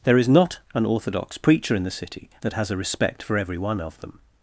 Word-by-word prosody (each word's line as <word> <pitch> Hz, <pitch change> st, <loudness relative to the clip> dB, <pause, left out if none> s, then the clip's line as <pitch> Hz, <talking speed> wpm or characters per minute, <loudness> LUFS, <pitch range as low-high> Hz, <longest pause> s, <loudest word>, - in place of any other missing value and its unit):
There 125 Hz, -1 st, +6 dB
is 125 Hz, -1 st, +4 dB
not 175 Hz, +7 st, +6 dB
an 115 Hz, -3 st, +1 dB
orthodox 105 Hz, -4 st, -3 dB
preacher 155 Hz, -6 st, +3 dB
in 95 Hz, -, -2 dB
the 95 Hz, -, -5 dB
city -, -, -11 dB
that -, -, -4 dB
has 110 Hz, -1 st, -3 dB
a 95 Hz, -, -2 dB
respect 95 Hz, -, -2 dB
for 105 Hz, -, -2 dB
every 90 Hz, -4 st, -4 dB
one 100 Hz, +2 st, -3 dB
of 80 Hz, 0 st, -11 dB
them. -, -, -16 dB
110 Hz, 245 wpm, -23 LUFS, 95-125 Hz, -, There